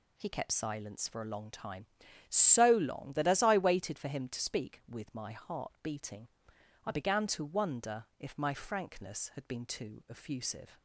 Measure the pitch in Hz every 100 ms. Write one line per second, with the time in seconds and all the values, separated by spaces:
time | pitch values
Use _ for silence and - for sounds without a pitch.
0 | _ _ 202 - - - 113 107 104 101
1 | - 117 110 107 107 - 107 95 104 _
2 | - - _ - - - 240 226 135 -
3 | 135 143 156 185 226 208 180 185 - 147
4 | 139 139 127 - - 196 131 - - 117
5 | 104 113 107 110 - 160 - _ 156 147
6 | - 104 117 _ - _ _ _ - 156
7 | 196 202 214 - 147 190 196 127 110 107
8 | - _ 135 - 143 135 - 202 180 -
9 | 98 104 - - - 120 120 - 107 110
10 | - 113 - 131 - - 85 -